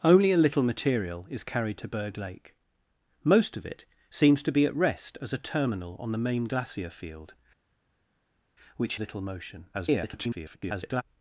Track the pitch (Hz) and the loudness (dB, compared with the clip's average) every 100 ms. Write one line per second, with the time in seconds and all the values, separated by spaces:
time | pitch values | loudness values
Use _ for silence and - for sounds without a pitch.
0 | 165 185 196 180 156 147 123 117 139 123 | 8 8 8 6 4 4 0 0 0 0
1 | 90 87 92 117 - 123 110 101 107 110 | -2 -6 -8 -10 -6 -4 -4 -6 -8 -6
2 | 104 98 95 90 - _ _ _ _ _ | -6 -8 -10 -12 -20 _ _ _ _ _
3 | _ _ 147 208 - - - - - _ | _ _ 6 6 4 -4 -10 -12 -16 _
4 | _ - 147 143 - 143 143 143 175 - | _ 4 6 6 2 2 2 2 0 0
5 | - - 127 131 - 156 135 101 87 87 | -12 -12 -8 -6 -4 -2 -2 -2 -6 -8
6 | 117 110 123 123 117 127 123 - 85 - | -4 -2 0 0 -2 -4 -4 -8 -8 -8
7 | 85 80 80 - _ _ _ _ _ _ | -12 -12 -16 -20 _ _ _ _ _ _
8 | _ _ _ _ _ _ - - 117 - | _ _ _ _ _ _ -20 -6 -4 -4
9 | 107 104 95 92 - 87 90 101 90 123 | -6 -6 -8 -8 -12 -16 -10 -6 0 0
10 | 82 - 120 104 78 - 95 92 - 127 | 0 -4 -6 -6 -10 -10 -6 -6 -4 -6
11 | - _ | -6 _